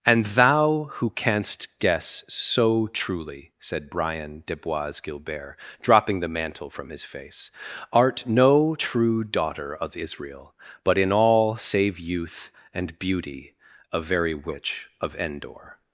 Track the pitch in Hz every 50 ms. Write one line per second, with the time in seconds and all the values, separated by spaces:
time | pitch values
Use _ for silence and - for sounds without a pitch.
0 | _ 123 117 117 110 104 101 123 123 127 147 151 151 156 156 151 151 147 - -
1 | 123 113 - - - 123 107 107 101 - - - - - _ _ - 95 85 76
2 | - - - - - - - - - - - 127 117 113 113 113 110 107 - -
3 | - - 95 85 78 76 71 69 - _ _ _ - - 87 80 73 71 78 87
4 | 82 80 80 80 76 76 76 78 - - 82 76 - 82 80 76 73 76 73 -
5 | - 78 73 73 76 78 78 73 69 71 - _ - - - _ - - 113 107
6 | - - 101 92 85 82 80 82 80 78 76 - 82 71 - - 69 73 78 71
7 | - - - 69 67 71 - - - - _ - - - - - - _ - 120
8 | 127 131 127 - - 123 110 120 131 135 143 147 156 160 160 - - - - 117
9 | 117 117 113 113 110 107 - 95 80 78 73 - 73 71 73 - 82 76 - 85
10 | 82 78 - - 71 69 69 67 67 - _ _ - - - _ _ 92 90 95
11 | 95 95 98 107 113 113 113 110 110 110 110 113 - - - 101 98 101 92 87
12 | 85 85 87 87 85 82 - - - - _ - _ _ _ 92 90 85 80 _
13 | 92 92 95 90 82 73 69 69 69 - _ _ _ _ - _ _ _ - 85
14 | 80 82 92 87 85 82 78 73 69 82 73 71 - - - - - - _ _
15 | - 78 69 - 90 78 71 73 - 65 65 - - - - _ _ _